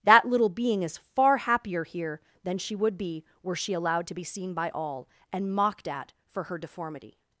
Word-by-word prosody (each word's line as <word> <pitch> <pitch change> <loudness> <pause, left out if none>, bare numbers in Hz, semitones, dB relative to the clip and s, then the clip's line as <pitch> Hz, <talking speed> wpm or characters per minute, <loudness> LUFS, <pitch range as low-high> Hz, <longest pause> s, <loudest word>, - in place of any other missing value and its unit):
That 220 +3 +12
little 245 -3 +4
being 220 0 0
is 165 -2 -4
far 270 +1 +5
happier 235 -9 +1
here 160 -2 -6 0.2
than 185 0 -2
she 200 +3 -4
would 215 -1 +1
be 165 -5 -5 0.2
were 180 -1 -3
she 195 - -1
allowed 170 -1 0
to 185 - -8
be 180 - -7
seen 185 +2 -6
by 165 -1 -2
all, 145 -5 -6 0.2
and 195 +1 -2
mocked 205 +1 +1
at - - -7
for - - -5
her 180 - -6
deformity." 155 - -11
180 Hz, 205 wpm, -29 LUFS, 165-210 Hz, 0.2 s, That